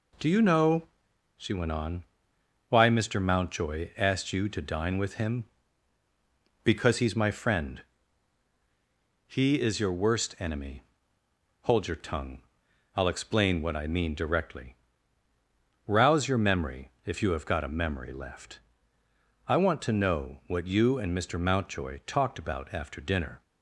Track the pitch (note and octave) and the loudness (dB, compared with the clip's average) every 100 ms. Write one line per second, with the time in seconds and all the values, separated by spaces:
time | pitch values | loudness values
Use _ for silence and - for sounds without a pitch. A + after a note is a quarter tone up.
0 | _ - D3+ G3+ G#3+ D#3+ D#3+ E3 - _ | _ -4 0 4 6 6 4 2 -2 _
1 | _ _ _ _ - G2 E2 D#2 D#2 F2 | _ _ _ _ -6 -2 -2 -2 -4 -6
2 | - _ _ _ _ _ _ A#2+ A#2 A#2 | -10 _ _ _ _ _ _ 6 6 6
3 | G#2 G#2 F#2 F#2 F2+ - D#2 D#2 F2 - | 0 -2 2 2 0 -4 -6 -4 -8 0
4 | G2 F#2+ - F#2+ G2+ - D2+ D#2+ E2+ F#2+ | 0 0 -4 -4 -4 -6 -6 -4 -2 -2
5 | G2 - A2 A#2+ A2+ _ _ _ _ _ | -4 -4 -4 -4 -8 _ _ _ _ _
6 | _ _ _ _ _ _ - G#2+ B2 A2+ | _ _ _ _ _ _ 0 4 2 2
7 | A#2+ A2+ G#2+ - B2 G2 C#2 B1+ - _ | 0 0 -2 -2 -2 -2 -2 -12 -20 _
8 | _ _ _ _ _ _ _ _ _ _ | _ _ _ _ _ _ _ _ _ _
9 | _ _ _ - C3+ C#3+ A#2 F#2 G2+ F2+ | _ _ _ 0 2 2 0 0 -2 0
10 | G#2+ A2+ - - F2+ D2 C#2 C#2 _ _ | 0 0 -4 -6 -6 -6 -8 -14 _ _
11 | _ _ _ _ _ _ - A2+ F2 E2 | _ _ _ _ _ _ 2 2 0 -8
12 | - D2+ C2+ C2 _ _ _ _ _ - | -6 -8 -8 -14 _ _ _ _ _ 0
13 | F2+ E2+ - A2 G2 F2 D#2+ D#2 D2+ F2 | 0 0 -2 0 2 2 -2 -4 -2 -2
14 | E2 D2+ D#2 E2 - - B1 _ _ _ | -2 -2 -2 -2 -2 -16 -18 _ _ _
15 | _ _ _ _ _ _ _ _ - G#2 | _ _ _ _ _ _ _ _ 0 4
16 | C3+ D#3+ C3 B2 G2+ F#2 D2 C2 C2+ _ | 6 4 2 2 2 2 0 -8 -16 _
17 | - F2 G2+ D#2+ - E2+ C#2 D#2+ E2 C#2 | -8 -2 0 0 0 -2 -2 -2 -2 -4
18 | B1 C2 C2 - - - _ _ _ _ | -10 -12 -14 -16 -20 -20 _ _ _ _
19 | _ _ _ _ - C#3 F#3+ D#3 - G#2+ | _ _ _ _ 0 2 2 0 0 2
20 | G2 D#2+ C2 C#2+ _ F2 F2 G2 A#2 C3+ | 4 2 -2 -14 _ -4 0 4 4 2
21 | F#2+ F2+ F2 F2 F2+ F#2+ F#2 - C2+ C#2 | -2 -2 -4 -2 2 0 0 -8 -8 -10
22 | - C#3+ C3 - D#2+ C2+ C#2 F2 D2 - | -4 0 0 -4 -8 -8 -8 -10 -10 -10
23 | D2 F#2+ C#2 - _ _ | -2 -2 -2 -10 _ _